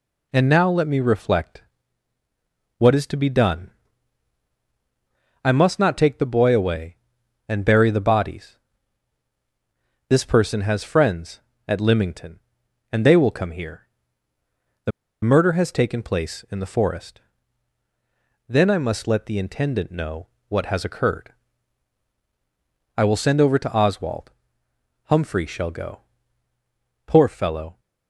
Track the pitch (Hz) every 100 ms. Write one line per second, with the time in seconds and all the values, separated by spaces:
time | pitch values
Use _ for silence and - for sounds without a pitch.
0 | _ _ _ 131 131 156 180 175 156 139
1 | 123 107 - 87 - - _ _ _ _
2 | _ _ _ _ _ _ _ _ 120 139
3 | 139 139 139 127 104 82 90 _ _ _
4 | _ _ _ _ _ _ _ _ _ _
5 | _ _ _ _ 131 131 180 - 196 143
6 | 151 - 135 117 123 120 92 82 82 _
7 | _ _ _ _ - 104 98 110 113 107
8 | 104 110 101 92 - _ _ _ _ _
9 | _ _ _ _ _ _ _ _ _ _
10 | _ 131 - 117 104 107 101 104 - 160
11 | 135 87 82 - _ _ - 101 107 113
12 | 92 82 85 85 _ _ _ _ _ 113
13 | 113 170 123 - 90 82 80 80 _ _
14 | _ _ _ _ _ _ _ _ - -
15 | _ _ 110 143 180 170 175 - 123 120
16 | - 90 82 - - 101 95 - 98 85
17 | - _ _ _ _ _ _ _ _ _
18 | _ _ _ _ _ 127 190 196 120 110
19 | - 107 - 101 95 - 143 113 87 87
20 | 80 80 - _ _ 104 - 95 95 -
21 | 120 - - _ _ _ _ _ _ _
22 | _ _ _ _ _ _ _ _ _ -
23 | 104 107 143 143 147 135 120 113 104 95
24 | 87 - - _ _ _ _ _ _ _
25 | _ 156 151 98 78 - 85 85 85 -
26 | _ _ _ _ _ _ _ _ _ _
27 | - 160 135 - 90 80 80 _ _ _